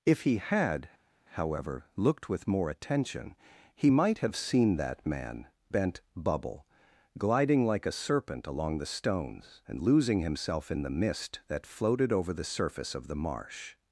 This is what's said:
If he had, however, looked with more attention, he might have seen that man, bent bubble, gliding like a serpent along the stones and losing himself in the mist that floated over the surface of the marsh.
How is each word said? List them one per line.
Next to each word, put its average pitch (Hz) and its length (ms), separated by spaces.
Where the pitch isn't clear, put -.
If 156 180
he 123 140
had, 95 520
however, 78 520
looked 110 340
with 92 180
more 95 220
attention, 123 640
he 147 140
might 170 320
have 120 160
seen 113 400
that 67 300
man, 60 420
bent 95 300
bubble, 78 500
gliding 131 480
like 107 200
a 90 60
serpent 127 540
along 78 320
the 71 80
stones 73 800
and - 160
losing 117 400
himself 80 500
in 76 120
the 67 80
mist 82 580
that - 180
floated 120 460
over 92 220
the 80 100
surface - 500
of 65 140
the 76 80
marsh. 73 600